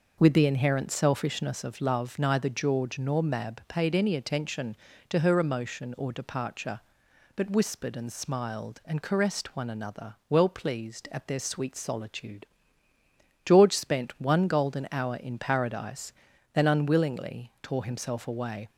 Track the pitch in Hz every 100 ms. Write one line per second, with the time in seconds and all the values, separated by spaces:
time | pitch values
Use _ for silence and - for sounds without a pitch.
0 | _ _ 160 151 147 135 139 135 - -
1 | 151 139 151 - 143 - 127 - 135 123
2 | 123 - 139 135 135 120 147 135 127 -
3 | 131 151 160 123 113 117 - 175 165 175
4 | 214 151 - 147 156 - 123 107 - -
5 | _ 175 175 175 156 127 120 - 123 -
6 | 135 120 131 135 117 - 120 104 _ _
7 | _ _ _ - 196 208 202 - 127 120
8 | 117 - - 127 120 110 113 - - 156
9 | - 196 202 - - - 120 110 104 -
10 | 113 - _ 151 185 - 160 117 110 113
11 | - 139 - 135 - - 131 - - 117
12 | 110 - 117 104 - _ _ _ _ _
13 | _ _ _ _ - 180 202 - - 135
14 | 120 - 135 160 185 156 139 139 135 143
15 | 127 120 131 120 - 135 120 113 110 123
16 | - _ _ _ _ 151 151 151 143 156
17 | 156 123 - 120 120 _ - 135 117 120
18 | - 120 - 120 120 107 107